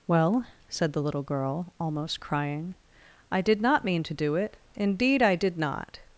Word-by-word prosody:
"Well," 175 +9 +4 0.2
said 165 -4 -1
the 150 - -1
little 145 -1 -2
girl, 140 +5 -4
almost 155 -1 -3
crying, 150 +4 -4 0.6
"I 185 - +2
did 215 +1 +3
not 265 +4 +4
mean 175 -6 0
to 160 - -7
do 150 0 -1
it, 200 +5 -2 0.2
indeed 250 +7 +3
I 205 -6 +7
did 180 -1 -1
not. 150 -3 -4
170 Hz, 175 wpm, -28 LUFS, 150-200 Hz, 0.6 s, I